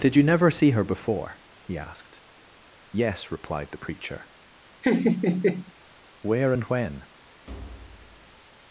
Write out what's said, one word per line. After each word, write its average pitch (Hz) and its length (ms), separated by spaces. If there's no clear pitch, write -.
"Did 135 160
you 143 80
never 165 260
see 151 220
her 110 140
before?" - 580
he 92 160
asked. - 460
"Yes," 107 400
replied 76 400
the - 60
preacher. - 500
"Where 127 300
and 123 120
when?" 98 400